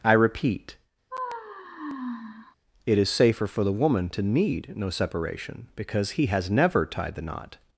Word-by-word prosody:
I 110 -1 +7
repeat, 115 0 +2 2.1
it 110 -4 +4
is 100 -1 +4
safer 115 -2 +4
for 105 +1 -2
the 100 - +2
woman 105 - +2
to 105 - -4
need 135 - 0
no 100 -3 -4
separation 115 - -5
because 105 -1 -2
he 150 - +1
has 95 -5 -1
never 175 - +4
tied - - -6
the - - -8
knot. - - -10
105 Hz, 145 wpm, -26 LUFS, 100-120 Hz, 2.1 s, I